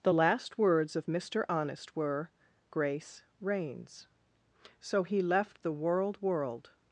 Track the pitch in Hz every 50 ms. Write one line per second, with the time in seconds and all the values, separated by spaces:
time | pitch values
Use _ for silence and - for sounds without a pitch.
0 | - 196 170 160 160 165 208 247 - - - - 220 190 170 160 156 156 - 165
1 | - - 160 175 - - - 220 - - 175 160 151 143 131 - - - _ 156
2 | 156 143 143 143 160 - _ _ _ _ _ _ _ _ - 160 147 143 139 151
3 | - - - - _ _ _ _ 202 190 202 196 170 143 123 120 117 - - -
4 | - _ _ _ _ _ _ _ _ _ _ _ _ - _ _ - - - 202
5 | 180 175 208 196 185 175 175 190 208 - - - - 170 151 147 151 170 175 185
6 | 190 202 196 - 196 190 180 156 143 127 117 117 - - _ _ _ _